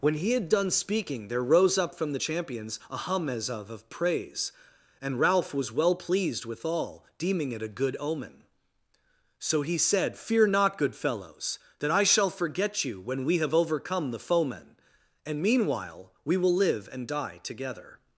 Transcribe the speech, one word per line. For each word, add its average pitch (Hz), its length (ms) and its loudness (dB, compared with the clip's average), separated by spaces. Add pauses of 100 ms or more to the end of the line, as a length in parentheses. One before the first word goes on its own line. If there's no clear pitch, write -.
When 151 140 2
he 170 160 0
had 226 180 0
done 196 220 2
speaking 147 560 -2
there 120 160 0
rose 175 340 6
up 175 160 0
from 151 180 -2
the 139 80 -2
Champions 127 640 -4 (100)
a 131 60 -8
hum 170 340 -2
as 117 220 -4
of 107 180 -6
of 110 200 -14
praise, 147 640 -2 (480)
and 135 180 -2
Ralph 175 340 2
was 127 200 -2
well 170 240 2
pleased 175 480 0
withal, 117 600 -4 (140)
deeming 170 320 0
it 113 100 -6
a 110 80 -4
good 127 300 -2
omen; 143 460 -6 (960)
so 151 200 0
he 165 160 -2
said: 156 400 0
"Fear 226 300 4
not, 196 300 2
good 127 180 0
fellows, 101 640 -6 (220)
that 147 100 -2
I 196 140 4
shall 190 260 4
forget 180 540 -2
you 101 160 -4
when 127 240 -4
we 165 140 2
have 147 140 0
overcome 156 600 0
the 110 80 -6
foemen, 143 560 -2 (480)
and 151 180 -4
meanwhile 117 680 0 (100)
we 175 140 2
will 180 180 4
live 143 380 2
and 131 120 -6
die 120 380 -6
together. 127 560 -10 (180)